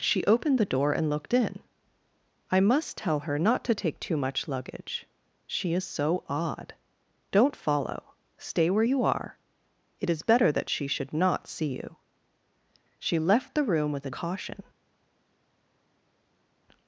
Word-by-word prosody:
She 190 - +2
opened 250 +6 +4
the 215 - +3
door 140 -3 +1
and 155 - 0
looked 150 +8 -4
in. 250 -1 +2 0.9
"I 185 - +4
must 245 +11 +2
tell 155 -8 -1
her 145 -1 -2
not 220 +11 +2
to 230 - +2
take 180 -7 -3
too 165 - -2
much 130 -1 -2
luggage. 130 -3 -6 0.4
She 175 -3 -2
is 185 +2 0
so 160 +2 -1
odd! 155 +3 -4 0.6
Don't 245 +9 +5
follow 145 -2 -3 0.2
stay 165 0 0
where 215 +3 +3
you 255 +3 +2
are - - -1 0.6
it 195 - -2
is 160 -2 0
better 230 -6 +5
that - - -3
she 140 - -1
should 135 -1 -3
not 180 +4 +1
see 150 -5 -3
you." - - -10 1.0
She 165 - 0
left 200 +10 +2
the 300 -1 +2
room 155 - +1
with 140 -1 -5
a - - -3
caution. 175 +8 -6
170 Hz, 155 wpm, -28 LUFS, 150-215 Hz, 1.0 s, Don't